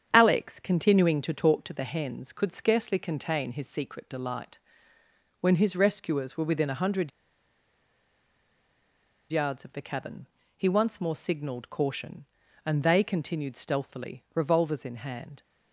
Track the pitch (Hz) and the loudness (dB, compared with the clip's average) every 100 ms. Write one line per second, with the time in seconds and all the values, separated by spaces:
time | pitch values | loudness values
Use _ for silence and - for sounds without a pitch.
0 | _ 226 226 156 - - - 175 208 202 | _ 6 8 4 -2 -14 -2 2 6 6
1 | 170 151 139 147 160 151 - 147 127 160 | 6 4 -2 2 4 4 -2 -8 -4 -4
2 | 139 123 131 - 196 - - 226 - 190 | -4 -6 -10 -4 -4 0 2 2 0 -4
3 | - 151 - 156 127 120 131 - 139 - | -2 -4 -2 -4 -2 -6 -6 -6 -6 -10
4 | _ 127 127 120 - - _ _ _ _ | _ -8 -6 -8 -10 -20 _ _ _ _
5 | _ _ _ _ 180 175 202 180 202 - | _ _ _ _ 2 4 2 4 2 2
6 | - 143 131 - 160 156 143 127 190 190 | -2 -4 -4 -4 -2 0 0 0 -2 0
7 | 156 _ _ _ _ _ _ _ _ _ | -4 _ _ _ _ _ _ _ _ _
8 | _ _ _ _ _ _ _ _ _ _ | _ _ _ _ _ _ _ _ _ _
9 | _ _ _ 156 147 135 139 143 - 135 | _ _ _ -2 -2 -4 -10 -12 -6 -6
10 | - - 135 _ _ _ 185 196 226 - | -6 -14 -16 _ _ _ 2 2 0 -2
11 | 170 156 - 156 147 123 - - 139 - | -4 -4 -4 -4 -4 -8 -10 -2 -2 -2
12 | - - - _ _ _ 156 151 147 180 | -12 -16 -20 _ _ _ -2 0 4 4
13 | 208 180 - 160 139 120 - 139 135 127 | 2 -2 -4 -6 -6 -8 -4 -4 -4 -12
14 | 120 - _ 160 147 165 160 147 127 117 | -12 -12 _ -4 2 2 2 -4 -6 -10
15 | 131 120 - 143 _ _ _ | -10 -10 -12 -18 _ _ _